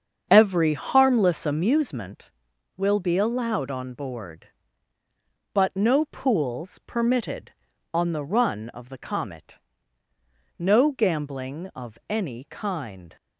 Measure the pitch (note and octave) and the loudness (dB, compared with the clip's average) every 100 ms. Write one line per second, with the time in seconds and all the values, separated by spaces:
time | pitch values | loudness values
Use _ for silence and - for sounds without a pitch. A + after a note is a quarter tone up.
0 | _ _ _ G#3 G#3 F3+ D#3+ C#3+ - C4+ | _ _ _ 8 8 2 0 0 2 4
1 | C4+ B3 F#3 E3 D#3 D3 F#3+ D4+ D4 A#2+ | 6 4 2 2 -2 0 2 2 0 -4
2 | F#2 - - _ _ _ _ - G3 G#3 | -8 -12 -20 _ _ _ _ -4 0 0
3 | F3+ F3 A3 B3 A#3 G#3 C3 C3 B2+ B2 | 0 0 0 -2 -2 -2 -2 -6 -6 -8
4 | C#3 A#2+ F#2 D#2+ - _ _ _ _ _ | -8 -6 -10 -12 -20 _ _ _ _ _
5 | _ _ _ _ _ G3+ F#3+ F#3+ A3 C#4 | _ _ _ _ _ 0 0 2 2 2
6 | D#4 - C4+ G3 C3+ A#2+ F3+ - - A#3+ | 0 -2 0 0 0 -4 -10 -14 -8 -2
7 | A#3 B3+ E3 A#2 - _ _ _ _ E3 | 0 0 -2 -8 -10 _ _ _ _ -2
8 | F3 D#3 C#3+ G#3+ A3 G#2 A2 A#2 B2 C3 | -2 -2 -2 0 0 -2 -8 -12 -12 -14
9 | - G3 A#2+ E2 - - _ _ _ _ | -6 -6 -4 -10 -18 -20 _ _ _ _
10 | _ _ _ _ _ - F3 G#3+ D4 C4+ | _ _ _ _ _ -6 2 4 4 2
11 | G3 D#3+ C#3 C3+ C3 D3 F#3 - A#2+ - | 0 0 -4 -6 -6 -8 -10 -10 -12 -12
12 | - A3 E3+ A#2 C#3 - G#3 F3 A#2+ F#2+ | -6 -4 -4 -6 -12 -8 -4 -4 -6 -10
13 | E2+ - _ | -16 -20 _